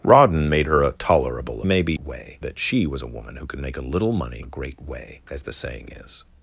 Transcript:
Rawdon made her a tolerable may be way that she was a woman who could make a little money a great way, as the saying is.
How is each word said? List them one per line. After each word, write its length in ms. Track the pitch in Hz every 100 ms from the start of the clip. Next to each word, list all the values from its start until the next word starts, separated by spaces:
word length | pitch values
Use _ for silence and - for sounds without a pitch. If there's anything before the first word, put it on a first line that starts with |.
Rawdon 460 | - 131 127 80 76
made 160 | 76 76
her 160 | 76
a 100 | 71
tolerable 680 | - - 82 64 62 62 57
may 180 | 92 95
be 140 | 82 78
way 400 | 69 60 - -
that 200 | 71 -
she 280 | - 127 82
was 160 | 67
a 40 | 60
woman 300 | 57 53 67
who 100 | 67
could 140 | 69
make 160 | 69 67
a 60 |
little 300 | 64 82 110
money 300 | 110 60 58
a 60 | 64
great 340 | - 67 65
way, 400 | 71 62 - - -
as 120 | 69
the 100 | -
saying 380 | - 62 62 - -
is. 280 | - - - -